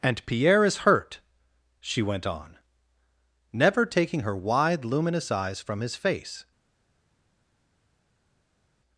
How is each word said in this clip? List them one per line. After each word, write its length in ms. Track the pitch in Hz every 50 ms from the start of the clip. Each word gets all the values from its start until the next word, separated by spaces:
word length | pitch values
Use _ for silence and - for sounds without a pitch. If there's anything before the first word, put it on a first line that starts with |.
| -
"And 220 | 127 117 - _
Pierre 400 | - 123 117 135 170 196 214 214
is 120 | 196 -
hurt" 420 | - - 214 180 104 - _ - - _ _ _ _ _ _ _ _ _ _ _ _
she 200 | - - - 123
went 240 | 107 101 101 95 -
on, 320 | 101 85 78 76 82 82 _ _ _ _ _ _ _ _ _ _ _ _ _ _ _ _ _ _ _
never 340 | - 113 143 190 196 247 233
taking 360 | - - 180 170 160 - 151
her 160 | 101 107 101
wide, 480 | 95 90 104 117 135 151 165 175 160 123
luminous 440 | 113 131 151 160 170 170 165 - -
eyes 300 | 120 98 95 95 98 -
from 220 | - - 107 101
his 160 | 117 120 -
face. 480 | - - 196 156 87 - - - - - _ _ _ _ _ _ _ _ _ _ _ _ _ _ _ _ _ _ _ _ _ _ _ _ _ _ _ _ _ _ _ _ _ _ _ _ _ _ _ _ _ _ _ _ _ _ _ _ _ _